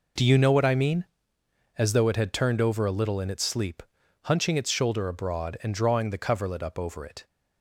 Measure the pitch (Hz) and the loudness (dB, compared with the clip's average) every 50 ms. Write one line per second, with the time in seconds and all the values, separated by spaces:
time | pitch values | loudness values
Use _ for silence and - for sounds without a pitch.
0 | _ _ _ - 123 123 135 131 135 135 139 143 135 131 131 131 135 147 160 175 | _ _ _ 2 6 6 6 6 6 6 4 4 4 2 2 2 0 0 0 -2
1 | 180 _ _ _ _ _ _ _ _ _ _ _ _ _ _ - 117 107 107 123 | -4 _ _ _ _ _ _ _ _ _ _ _ _ _ _ -2 0 2 4 4
2 | 113 113 104 110 110 98 - - 131 127 120 110 117 117 107 110 107 98 95 98 | 4 4 2 0 -2 -2 -2 -2 0 0 2 2 0 0 0 0 -2 -2 0 0
3 | 110 107 101 98 95 95 98 - - - - 117 107 90 - - - _ _ _ | -2 -2 -2 -2 -4 -4 -4 -4 -6 -4 -2 -2 -4 -4 -6 -12 -20 _ _ _
4 | _ _ _ _ _ - 156 170 - - 165 147 127 - - - 131 117 110 110 | _ _ _ _ _ -2 0 0 0 0 -2 -2 -2 -4 -2 0 0 0 0 0
5 | 95 90 87 87 98 92 87 82 82 85 101 - - 110 104 98 113 117 120 117 | -2 -4 -4 -4 -4 -4 -4 -4 -4 -6 -8 -6 -6 -6 -2 0 2 2 2 2
6 | 113 110 98 95 - - 120 95 101 92 90 82 85 80 _ - 87 85 - 78 | 0 -2 -6 -4 -2 -2 -2 -2 -2 -6 -4 -6 -6 -6 _ -6 -6 -6 -8 -10
7 | 71 73 - - - _ _ _ _ _ _ _ | -14 -14 -16 -18 -20 _ _ _ _ _ _ _